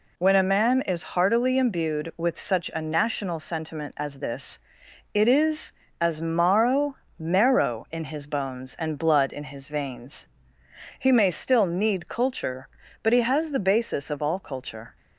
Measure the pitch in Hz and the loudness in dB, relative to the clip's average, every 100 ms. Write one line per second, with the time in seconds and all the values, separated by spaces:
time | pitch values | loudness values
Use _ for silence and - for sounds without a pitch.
0 | _ _ 185 196 185 196 226 254 - 175 | _ _ 4 4 4 2 2 2 0 -2
1 | - 180 190 233 247 254 254 175 160 151 | -2 0 2 2 2 2 0 0 -2 -2
2 | 151 - 170 - - 185 - 160 156 165 | -4 -2 -2 0 0 0 -2 -6 -2 0
3 | 226 - 190 165 - 165 156 156 147 - | 0 -2 -4 -4 -4 -4 -6 -8 -8 -6
4 | 147 139 135 127 - - _ - - - | -6 -4 -6 -2 -4 -4 _ -20 -20 -20
5 | _ 208 214 277 311 302 - _ _ _ | _ 0 4 4 2 0 -4 _ _ _
6 | 170 156 165 165 175 208 240 277 294 - | -2 0 -2 2 4 4 2 2 -2 -6
7 | _ - 160 185 247 233 139 113 - 165 | _ -8 0 2 4 4 2 -2 -8 -8
8 | 143 151 143 143 135 127 127 - 160 143 | -6 -6 -4 -4 -4 -6 -8 -4 -4 0
9 | 160 147 135 - 139 139 135 147 139 123 | 2 4 2 -4 -10 -10 -6 -4 -4 -8
10 | 123 - - _ _ _ _ - - - | -6 -6 -6 _ _ _ _ -20 -20 -2
11 | 262 247 196 180 - 247 185 175 220 190 | 2 4 4 2 2 4 4 2 0 -2
12 | 165 - 254 - 131 127 - - - - | -4 -2 -2 0 -6 -6 -14 -20 -20 -4
13 | 220 240 233 285 320 277 185 214 226 143 | 2 2 2 0 0 0 2 2 2 -2
14 | - 147 151 190 - 131 - 110 117 _ | -2 -2 -2 -2 -4 -8 -6 -12 -14 _
15 | _ | _